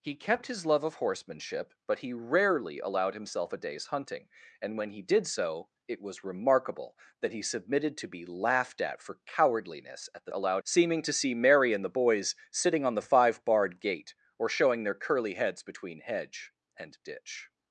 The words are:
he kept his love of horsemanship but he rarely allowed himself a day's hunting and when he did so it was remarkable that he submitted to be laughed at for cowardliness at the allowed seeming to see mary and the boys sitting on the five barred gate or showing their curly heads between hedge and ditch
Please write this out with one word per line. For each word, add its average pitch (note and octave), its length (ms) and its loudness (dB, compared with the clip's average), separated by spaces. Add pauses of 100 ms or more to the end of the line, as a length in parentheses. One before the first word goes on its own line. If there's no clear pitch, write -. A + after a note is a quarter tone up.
he D3 120 -6
kept A#3+ 320 -2
his G#3+ 180 -8
love D3+ 180 4
of D#3 120 -4
horsemanship - 800 -4 (100)
but G#2+ 140 0
he B2+ 120 -8
rarely B2 680 2
allowed F#2+ 340 0
himself G2+ 400 -4
a G2 40 -6
day's D2+ 300 -8
hunting - 420 -8 (300)
and G#2+ 160 -6
when G#2+ 140 -4
he G2+ 140 -14
did F#3 240 2
so E2 420 -4 (180)
it A#2+ 140 -8
was F#2+ 220 -12
remarkable F#2+ 720 0 (220)
that G#2 140 -2
he G#2+ 100 -8
submitted C#3 540 -2
to - 100 -10
be F2 180 -12
laughed A2 560 0
at C#2+ 180 -2
for - 280 -16
cowardliness A2 880 0
at - 100 -16
the - 60 -8
allowed F#2+ 340 0
seeming E3+ 400 4
to C#3+ 100 -2
see C3+ 200 0
mary B2+ 380 6
and G2 120 0
the F#2 60 -4
boys A2+ 460 2 (160)
sitting D#3+ 320 0
on B2 120 0
the G2+ 60 0
five B2 440 6
barred G2+ 340 2
gate F2+ 360 -4 (220)
or A2+ 120 0
showing B2 340 2
their G2+ 120 -2
curly A2+ 400 -2
heads G2+ 280 -2
between F2 360 -12
hedge - 520 -8 (240)
and D2+ 260 -16
ditch - 500 -14 (180)